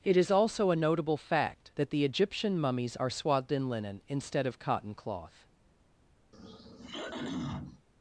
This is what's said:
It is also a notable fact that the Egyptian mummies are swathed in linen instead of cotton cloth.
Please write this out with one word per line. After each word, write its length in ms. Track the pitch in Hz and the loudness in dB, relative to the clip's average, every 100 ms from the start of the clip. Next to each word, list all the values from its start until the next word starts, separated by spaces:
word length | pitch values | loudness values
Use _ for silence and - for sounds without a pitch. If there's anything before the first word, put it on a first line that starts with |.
It 140 | 202 180 | 6 4
is 140 | 175 | 6
also 400 | 196 220 - 196 | 4 4 2 2
a 40 | |
notable 420 | 165 156 165 156 151 | 4 2 2 0 -2
fact 560 | - 160 123 - - | 2 2 2 -4 -12
that 160 | - 147 | -4 -2
the 140 | 151 | 2
Egyptian 540 | 143 127 190 - 214 180 | 0 2 0 0 -2 0
mummies 340 | 143 123 120 | 0 0 -4
are 160 | - 127 | -2 -4
swathed 420 | - 160 135 127 | -2 0 0 2
in 160 | 143 131 | -2 0
linen 360 | 117 104 98 - | -2 -4 -8 -6
instead 380 | 143 - 143 | -6 -2 -2
of 140 | 127 - | -2 -4
cotton 340 | - 117 104 | -2 -2 -2
cloth. 540 | 107 - 95 78 - _ _ _ _ _ _ _ _ _ - - - - - - 349 - - - - - - - - _ _ | -10 -8 -8 -10 -20 _ _ _ _ _ _ _ _ _ -20 -20 -20 -20 -20 -14 -12 -10 -8 -6 -6 -4 -6 -10 -18 _ _